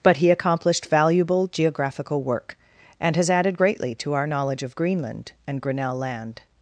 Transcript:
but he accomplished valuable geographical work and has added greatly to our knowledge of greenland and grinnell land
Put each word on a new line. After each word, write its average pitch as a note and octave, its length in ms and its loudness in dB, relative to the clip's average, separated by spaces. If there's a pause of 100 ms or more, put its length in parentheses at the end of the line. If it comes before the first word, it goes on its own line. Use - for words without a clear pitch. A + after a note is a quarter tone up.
but F3+ 140 6
he E3+ 120 4
accomplished E3+ 580 2
valuable F3 600 2
geographical D3 760 -2
work - 340 -4 (420)
and E3 160 0
has E3+ 140 2
added F3+ 280 2
greatly F#3 400 0
to D3 180 -6
our C#3+ 140 0
knowledge C#3 360 -2
of B2+ 140 -10
greenland D#3 560 -4 (140)
and A#2+ 160 -6
grinnell C3+ 340 -4
land A#2 460 -8 (200)